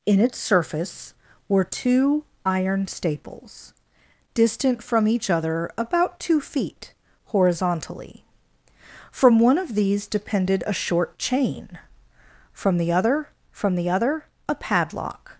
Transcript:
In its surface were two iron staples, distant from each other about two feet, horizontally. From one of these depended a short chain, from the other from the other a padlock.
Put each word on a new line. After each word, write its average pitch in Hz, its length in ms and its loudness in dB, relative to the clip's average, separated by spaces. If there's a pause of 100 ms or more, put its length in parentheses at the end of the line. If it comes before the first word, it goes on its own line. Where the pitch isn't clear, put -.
In 202 140 4
its 240 200 0
surface - 720 -2 (340)
were 196 160 2
two 269 600 0 (200)
iron 190 440 0
staples, - 840 -8 (600)
distant 233 480 2
from 220 260 2
each 226 220 0
other 165 480 0
about 339 420 -2
two 311 220 0
feet, - 520 -8 (320)
horizontally. 180 1000 -2 (880)
From 233 280 6
one 247 200 4
of 294 160 -6
these 202 320 0
depended 190 580 -2
a - 80 -4
short - 460 -4
chain, 240 580 -4 (760)
from 185 280 0
the 170 120 0
other 233 380 0 (200)
from 185 280 -2
the 175 120 -2
other 233 360 0 (220)
a 294 60 -2
padlock. - 840 -4